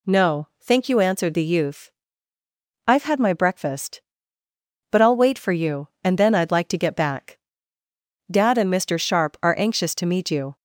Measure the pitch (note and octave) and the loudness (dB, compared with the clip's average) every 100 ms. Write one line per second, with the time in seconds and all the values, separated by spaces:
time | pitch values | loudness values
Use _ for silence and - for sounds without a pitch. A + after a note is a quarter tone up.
0 | - F#3+ F3+ D3+ D#3 _ - B3 - A#3+ | 2 2 2 0 -8 _ 0 0 2 0
1 | F#3 F#3+ F3 E3 D#3+ E3+ C#3+ D3 - _ | 2 0 -2 -2 0 0 -2 -6 -20 _
2 | _ _ _ _ _ _ _ _ - C4+ | _ _ _ _ _ _ _ _ 0 0
3 | D4+ C#4+ A3 E3+ F3+ - D3+ C3+ - - | 0 0 0 2 0 0 -8 -8 -12 -16
4 | _ _ _ _ _ _ _ _ _ G#3+ | _ _ _ _ _ _ _ _ _ 4
5 | A3+ A#3+ B3+ C4 - F3 D#3+ C#3+ D3 _ | 4 4 2 2 -4 -2 -2 -4 -10 _
6 | F#3 F#3 G#3+ G3+ E3 E3+ F3 F#3 E3 - | -2 2 2 2 2 -2 -2 -2 -2 -2
7 | D3+ C3+ - - _ _ _ _ _ _ | -4 -4 -12 -20 _ _ _ _ _ _
8 | _ _ - F#3+ A3 B3 F#3+ F#3 - E3+ | _ _ -2 0 2 2 0 0 -2 -4
9 | - F3 D#3 - E3+ - G#3 - E3+ - | -2 0 -2 -2 -2 0 -2 -2 -4 -4
10 | F3 F3+ F3 D3 C3+ C#3+ | -2 -2 -2 -6 -6 -12